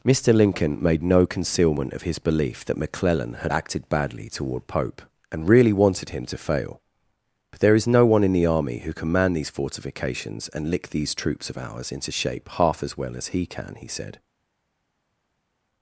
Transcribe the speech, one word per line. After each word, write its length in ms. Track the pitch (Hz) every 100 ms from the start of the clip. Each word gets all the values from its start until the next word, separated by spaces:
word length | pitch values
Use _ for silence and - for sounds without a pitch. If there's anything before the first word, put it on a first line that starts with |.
Mister 300 | 120 131 -
Lincoln 480 | 113 104 90 80 60
made 220 | 85 82
no 240 | 87 92 90
concealment 640 | 95 85 - 85 71 67
of 80 | -
his 160 | - 78
belief 480 | 82 78 67 55
that 120 | - -
McClellan 580 | 76 - 90 80 58 57
had 120 | 80
acted 380 | 80 - 78 -
badly 400 | 76 71 57 53
toward 400 | - 67 64 -
Pope 340 | - 60 - - _ _
and 160 | 80 80
really 240 | 120 120
wanted 380 | 98 101 90 -
him 140 | 69 64
to 100 | -
fail; 440 | - 73 50 - _ _ _ _ _ _ _
"but 80 | -
there 160 | 104
is 100 | 110
no 220 | 117 120 120
one 160 | 107
in 80 | 98
the 160 | 90 85
army 320 | 80 69 58
who 80 | 80
can 180 | - 80
man 220 | 90 92
these 160 | 82 69
fortifications 1000 | - 67 - 67 - 69 62 57 53 -
and 160 | 73 76
lick 200 | 87 -
these 240 | 78 73
troops 360 | - 80 - -
of 60 | 64
ours 340 | 60 57 64
into 220 | 65 -
shape 340 | - 65 60 -
half 300 | - 85 -
as 160 | 71 -
well 200 | 65 62
as 180 | -
he 100 | 90
can," 300 | 87 - 50 -
he 80 | -
said. 320 | - 50 - _ _ _ _ _ _ _ _ _ _ _ _ _ _ _ _